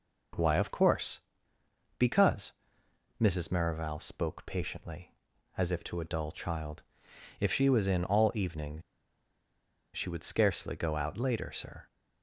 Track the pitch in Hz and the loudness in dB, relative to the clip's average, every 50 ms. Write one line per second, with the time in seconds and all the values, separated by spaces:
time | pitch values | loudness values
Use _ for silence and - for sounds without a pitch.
0 | _ _ _ _ _ _ - - 82 80 78 82 104 - - - 190 175 - - | _ _ _ _ _ _ -4 0 2 2 4 2 0 -2 0 2 4 4 4 2
1 | - - - - _ _ _ _ _ _ _ _ _ _ _ _ _ _ _ _ | -2 -4 -4 -6 _ _ _ _ _ _ _ _ _ _ _ _ _ _ _ _
2 | 127 120 - - 196 147 95 95 - - _ _ _ _ _ _ _ _ _ _ | 0 2 4 4 4 4 4 0 -6 -8 _ _ _ _ _ _ _ _ _ _
3 | _ _ _ _ 113 104 85 90 80 - 92 87 85 85 80 80 80 78 78 76 | _ _ _ _ 2 4 4 2 -2 0 0 0 0 0 0 -2 -4 -4 -4 -2
4 | - - - - 85 80 - - - - - 92 82 - - - - 85 80 85 | -4 -4 -2 -2 -4 -4 -4 -8 -12 -6 -4 -4 -4 -4 -8 -10 -10 -10 -10 -10
5 | 82 _ _ _ _ _ _ _ _ _ _ - 92 85 90 82 - - - 87 | -12 _ _ _ _ _ _ _ _ _ _ -2 0 0 0 -2 -4 -6 -4 -4
6 | 80 - - 82 78 76 - - - 87 85 80 78 76 76 - _ _ _ _ | -4 -2 -2 -2 -2 -4 -6 -6 -4 -2 -2 -2 -2 -6 -8 -10 _ _ _ _
7 | _ - - - - - - - 104 104 - - 135 139 131 113 95 98 92 87 | _ -20 -20 -20 -20 -20 -4 -2 -2 0 2 2 2 4 4 4 4 2 2 2
8 | 90 - 101 107 110 104 - 110 95 87 82 82 76 73 76 80 - _ _ _ | 2 2 2 4 4 2 2 0 -2 -2 -2 -4 -6 -6 -6 -10 -12 _ _ _
9 | _ _ _ _ _ _ _ _ _ _ _ _ _ _ _ _ _ _ - - | _ _ _ _ _ _ _ _ _ _ _ _ _ _ _ _ _ _ -10 -8
10 | - 90 85 82 - - - - 107 101 - - - - 80 80 - 80 78 76 | -6 -4 -4 -2 -2 0 2 4 4 4 4 0 -4 -4 -4 -2 -2 0 0 0
11 | 73 76 - - 127 131 123 107 - - - - - - - - - _ _ _ | -2 -2 -2 -2 -2 -2 -2 -2 -4 -6 -6 -8 -8 -8 -12 -16 -18 _ _ _
12 | _ _ _ _ | _ _ _ _